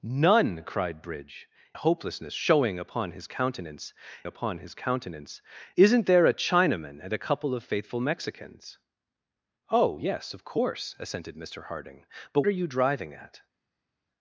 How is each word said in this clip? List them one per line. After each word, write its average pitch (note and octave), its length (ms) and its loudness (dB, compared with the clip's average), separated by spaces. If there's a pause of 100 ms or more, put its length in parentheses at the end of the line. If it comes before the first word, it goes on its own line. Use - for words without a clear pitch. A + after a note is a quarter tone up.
"None!" C3+ 600 4
cried F2 400 -4
Bridge, D#2 440 -10 (260)
hopelessness F#2+ 580 -2
showing B2+ 460 2
upon F2+ 340 -4
his F2 160 -12
countenance F2 640 -6 (320)
upon F2+ 340 -6
his F2 160 -14
countenance. F2+ 640 -6 (360)
"Isn't G#3 320 8
there F3+ 180 8
a B2 80 6
Chinaman E2+ 680 2
and F#2+ 100 -4
a G#2+ 60 -2
couple C#3 340 -2
of A#2+ 100 -6
faithful G#2+ 360 -4
Mexicans?" - 800 -6 (920)
"Oh, B2 300 2
yes, - 340 -6
of F#2+ 100 -16
course," - 540 -4
assented E2+ 400 -10
Mister D#2+ 260 -12
Harding; D2 440 -12 (260)
"but C#3+ 120 4
are G3+ 100 2
you F3+ 120 -2
driving B2+ 480 0
at?" - 260 -20 (800)